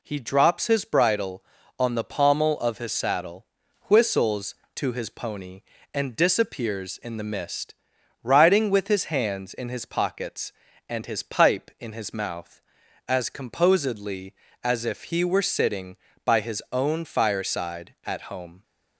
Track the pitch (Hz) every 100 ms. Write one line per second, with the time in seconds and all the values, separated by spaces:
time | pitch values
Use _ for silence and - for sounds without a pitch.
0 | _ 147 117 139 151 - - 226 - 143
1 | 117 104 95 92 _ _ _ - 127 117
2 | - - 143 147 156 151 120 113 117 -
3 | 110 92 87 90 _ _ _ _ _ 214
4 | 226 147 113 104 98 - _ - 135 120
5 | 110 - 117 104 92 95 _ _ _ 143
6 | 139 113 180 - - - 113 98 92 -
7 | 120 110 107 101 87 - - _ _ _
8 | _ _ 117 135 170 202 214 196 190 208
9 | - 147 110 98 95 - 123 123 - -
10 | 98 - 90 - - _ _ _ _ 117
11 | 107 107 - - 160 104 - _ 117 110
12 | 104 110 101 87 - _ _ _ _ _
13 | - 127 117 - 127 - 180 185 139 107
14 | 101 95 95 _ _ _ 123 123 113 107
15 | - 170 175 190 185 - 120 98 92 92
16 | _ _ - 113 104 104 - 127 143 160
17 | 160 - 110 101 95 101 87 87 85 _
18 | - 92 - 95 87 90 _ _ _